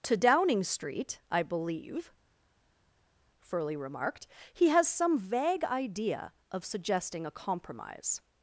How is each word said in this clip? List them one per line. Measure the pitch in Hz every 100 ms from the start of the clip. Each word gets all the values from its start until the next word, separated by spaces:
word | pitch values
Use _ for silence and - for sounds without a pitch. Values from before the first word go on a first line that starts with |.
"To | -
Downing | 220 240 294 381 214
Street, | 185 - - 135 262 - _
I | 175
believe," | 156 170 165 165 - 311 - _ _ _ _ _ _ _ _ _ _ _ _ _
Furley | - 175 151 151
remarked. | 139 139 - - - - -
"He | - 339
has | 330 330
some | - 339 294
vague | 190 240 311 370
idea | - 262 262 185 220 147 85 _ _
of | 190 -
suggesting | 208 170 185 - 165 160
a |
compromise." | - - 180 - 117 - - - - _ _